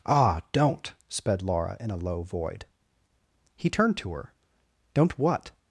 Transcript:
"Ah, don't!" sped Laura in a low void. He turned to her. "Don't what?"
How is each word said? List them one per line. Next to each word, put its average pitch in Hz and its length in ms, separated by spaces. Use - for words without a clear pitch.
"Ah, 117 360
don't!" - 420
sped 95 320
Laura 92 380
in 113 120
a 98 40
low 87 280
void. 87 420
He - 140
turned 214 280
to 90 160
her. - 200
"Don't 160 260
what?" 147 320